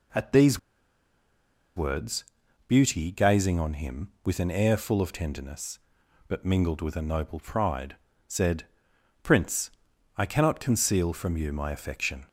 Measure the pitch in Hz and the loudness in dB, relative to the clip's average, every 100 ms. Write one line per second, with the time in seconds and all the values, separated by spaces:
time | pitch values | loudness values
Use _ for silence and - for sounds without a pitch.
0 | _ 107 - 135 143 - _ _ _ _ | _ -6 4 6 8 4 _ _ _ _
1 | _ _ _ _ _ _ _ - 73 71 | _ _ _ _ _ _ _ -4 -2 -2
2 | 113 - - _ _ _ _ 127 135 - | -6 -10 -12 _ _ _ _ 4 4 0
3 | 82 92 101 104 95 87 78 71 73 64 | -6 2 4 4 2 0 -2 -4 -8 -8
4 | 98 _ - 90 90 90 110 107 - 104 | -12 _ -4 -2 -2 2 2 2 0 -2
5 | 90 - 80 69 67 73 - - _ _ | -2 -4 -6 -6 -12 -12 -14 -14 _ _
6 | _ _ _ 95 92 92 85 78 78 82 | _ _ _ -4 0 2 2 0 -4 -4
7 | 78 80 76 78 - 113 101 67 67 - | -2 -2 -4 -10 -6 -2 -2 -2 -10 -16
8 | _ _ _ - 90 82 - _ _ _ | _ _ _ 0 0 0 -8 _ _ _
9 | _ _ - 131 - - - _ _ _ | _ _ 4 4 4 -8 -10 _ _ _
10 | _ - 101 147 156 - - 113 - 95 | _ -6 -2 2 0 0 -2 0 2 0
11 | 85 80 92 80 76 73 73 73 - 65 | 0 -2 -4 -4 -4 -4 -6 -8 -10 -8
12 | - 67 69 | -8 -8 -14